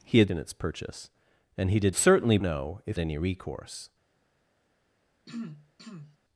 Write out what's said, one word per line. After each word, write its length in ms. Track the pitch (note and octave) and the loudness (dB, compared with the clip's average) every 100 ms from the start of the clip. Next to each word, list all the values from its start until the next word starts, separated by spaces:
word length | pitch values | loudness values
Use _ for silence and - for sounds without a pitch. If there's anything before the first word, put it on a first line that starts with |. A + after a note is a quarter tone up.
He 160 | - A#2+ | 4 6
had 120 | G2 | 6
in 80 | E2+ | 2
its 160 | C2 | -6
purchase 560 | - E2 - - - - _ _ _ _ - | -6 -8 -6 -14 -14 -20 _ _ _ _ -4
and 140 | F#2+ | 0
he 100 | G#2+ | 2
did 160 | G2 | 2
certainly 440 | F2 F#3 F#3+ A#2 G#2 | 4 4 6 4 2
know 400 | F#2 D2 C#2+ F#2 | 2 -4 -6 -10
if 140 | - F2 | -8 -4
any 200 | E2 D2 | -4 -2
recourse. 720 | F#2 F2+ - C2 - - - _ _ _ _ _ _ _ _ _ _ _ _ _ - A#3 F#3+ D3 _ _ A3 F3+ D3 _ _ | -4 -4 -10 -12 -14 -18 -18 _ _ _ _ _ _ _ _ _ _ _ _ _ -14 -12 -12 -14 _ _ -18 -18 -20 _ _